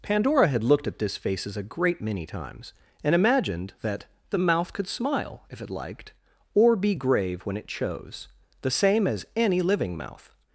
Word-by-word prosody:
Pandora 225 - +4
had 120 -7 0
looked 145 +4 +4
at - - -5
this 105 -2 -2
faces 95 +1 -4
a 105 - -5
great 175 - -1
many 105 -6 -4
times, - - -11 0.3
and 150 - +3
imagined 175 - +2
that 105 -2 -4 0.2
the 200 - 0
mouth 170 -1 +2
could 200 -2 -4
smile 275 +6 -3
if - - -13
it - - -10
liked, - - -9 0.4
or 230 +3 +7
be 205 0 +1
grave 100 - 0
when 100 +1 -5
it 105 - -9
chose, - - -6 0.3
the 130 - 0
same 200 - +4
as - - -3
any 200 -6 +3
living 175 - 0
mouth. 75 -5 -12
170 Hz, 180 wpm, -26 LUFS, -, 0.4 s, or